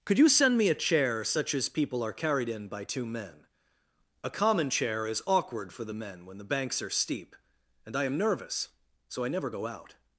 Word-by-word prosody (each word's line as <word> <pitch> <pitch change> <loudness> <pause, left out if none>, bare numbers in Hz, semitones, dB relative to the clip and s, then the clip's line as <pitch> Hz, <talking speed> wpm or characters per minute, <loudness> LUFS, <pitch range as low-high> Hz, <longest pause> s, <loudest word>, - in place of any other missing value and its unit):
Could 200 - +1
you 315 +2 +9
send 265 -3 +7
me 215 -3 +5
a 160 - +4
chair 130 -11 +2
such 150 +6 0
as 135 -3 0
people 135 -6 -2
are 110 -1 -4
carried 140 -7 -1
in 110 -3 -6
by 100 0 -8
two 125 +5 -4
men? 100 -10 -9 0.8
A - - -4
common 200 -9 +2
chair 110 -3 0
is 110 0 -2
awkward 120 - 0
for 115 - -8
the 110 -1 -8
men 100 -5 -10
when 95 +1 -15
the 105 - -13
banks 135 +3 -1
are - - -7
steep, - - -1 0.5
and - - -10
I 140 - +1
am 135 +1 -1
nervous, 205 +1 -1 0.4
so - - -5
I - - -1
never - - -3
go - - -5
out. - - -12
125 Hz, 220 wpm, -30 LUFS, 110-160 Hz, 0.8 s, you